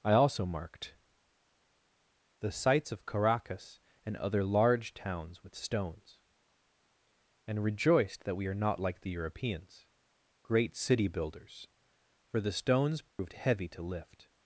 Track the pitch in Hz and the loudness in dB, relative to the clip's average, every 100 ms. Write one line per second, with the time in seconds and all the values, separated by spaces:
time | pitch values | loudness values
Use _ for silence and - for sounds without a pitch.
0 | 110 110 143 - 92 80 80 - - - | 6 6 6 2 -4 -4 -8 -14 -18 -18
1 | _ _ _ _ _ _ _ _ _ _ | _ _ _ _ _ _ _ _ _ _
2 | _ _ _ _ 104 - 127 143 - 110 | _ _ _ _ -6 0 2 2 0 -10
3 | - 104 107 117 - 95 - - _ _ | -4 2 2 2 -2 -12 -12 -20 _ _
4 | - 104 98 101 98 104 117 120 113 - | -8 -4 0 0 2 4 4 2 -2 -10
5 | 98 87 80 85 98 - - 110 90 - | -8 -6 -8 -14 -18 -14 -6 -4 -4 -8
6 | - _ _ _ _ _ _ _ _ _ | -20 _ _ _ _ _ _ _ _ _
7 | _ _ _ _ - 107 107 104 151 165 | _ _ _ _ -6 -2 -2 0 4 4
8 | 98 - - 92 95 98 107 85 92 87 | 2 -4 -6 -4 -2 0 -2 0 -2 -4
9 | 95 87 80 - 127 85 - - _ _ | -8 -6 -6 -4 -6 -6 -10 -20 _ _
10 | _ _ _ _ - 113 120 - - 120 | _ _ _ _ 0 2 2 -4 0 2
11 | 98 85 80 78 - - - _ _ _ | 2 0 -4 -6 -20 -20 -20 _ _ _
12 | _ _ _ 117 101 - - 127 147 156 | _ _ _ -2 -2 -4 2 2 2 -2
13 | _ - 90 - 135 104 87 - 85 87 | _ -10 -10 -4 0 0 -2 -8 -6 -8
14 | - - _ _ | -10 -20 _ _